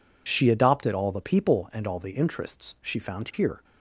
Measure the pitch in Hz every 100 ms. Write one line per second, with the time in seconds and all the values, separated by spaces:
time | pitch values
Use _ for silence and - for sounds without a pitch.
0 | _ _ - - 123 110 127 139 120 98
1 | 101 95 - 190 196 113 85 110 104 90
2 | 95 101 165 - - - - - - -
3 | - 95 110 - 165 - _ _